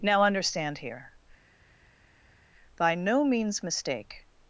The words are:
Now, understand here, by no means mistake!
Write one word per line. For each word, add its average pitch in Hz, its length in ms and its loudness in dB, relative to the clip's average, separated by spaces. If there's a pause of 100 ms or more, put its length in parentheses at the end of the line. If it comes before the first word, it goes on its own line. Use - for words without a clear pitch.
Now, 202 200 4
understand 175 560 0
here, 123 340 -12 (1600)
by 170 180 2
no 208 300 2
means 226 380 0
mistake! - 640 -8 (220)